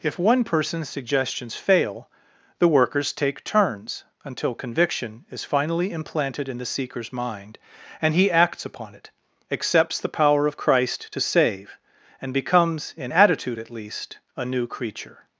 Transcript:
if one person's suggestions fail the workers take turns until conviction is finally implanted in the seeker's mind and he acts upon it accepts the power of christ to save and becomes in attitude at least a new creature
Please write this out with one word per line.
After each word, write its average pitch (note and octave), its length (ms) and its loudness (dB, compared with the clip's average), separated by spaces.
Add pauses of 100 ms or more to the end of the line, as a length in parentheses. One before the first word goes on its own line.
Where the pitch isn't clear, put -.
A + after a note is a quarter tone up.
if D3+ 160 -4
one A#3 260 4
person's D#3+ 460 -2
suggestions C3 640 -2
fail A#2+ 540 0 (480)
the F3 100 4
workers C#3+ 460 4
take C#3+ 300 -2
turns B2 600 0 (200)
until C3 320 -4
conviction B2 760 -2
is B2 140 -10
finally E3+ 480 -2
implanted D3 580 -4
in B2 80 -6
the B2 80 -6
seeker's B2 480 -6
mind A2 460 -8 (420)
and D#3 140 2
he F#3 160 4
acts E3+ 340 2
upon G#2 300 -12
it - 160 -20 (400)
accepts D#3+ 480 2
the - 100 -4
power D3 380 4
of D3 100 -2
christ - 560 2
to C3+ 100 -6
save A2 580 0 (420)
and C3+ 120 -8
becomes E3 640 0
in C#3+ 160 -8
attitude D#3+ 480 4
at A2+ 120 -10
least G#2+ 500 -12 (160)
a C3 80 -4
new B2 240 -2
creature - 580 -8 (140)